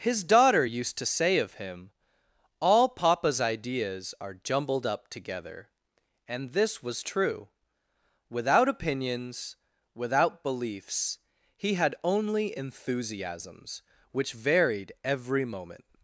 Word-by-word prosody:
His 230 -3 +1
daughter 235 - +7
used 120 +1 -3
to - - -4
say 175 +3 +3
of - - 0
him: 95 -3 -12 0.7
"All 215 +9 +7
papa's 170 - +2
ideas 110 -5 -3
are 95 -2 -12
jumbled 135 +3 -1
up - - -4
together"; - - -11 0.5
and 125 +2 -8
this 215 +2 +2
was 120 -2 -4
true. - - -2 0.8
Without 135 - +4
opinions, 130 - -4 0.4
without 135 +9 +1
beliefs, 120 - -2 0.4
he 200 0 -2
had 165 -5 +1
only 210 +3 0
enthusiasms, 110 -9 -7 0.3
which 135 +1 -2
varied 115 - +2
every 135 0 -1
moment. 95 -8 -11
130 Hz, 110 wpm, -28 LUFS, 115-170 Hz, 0.8 s, daughter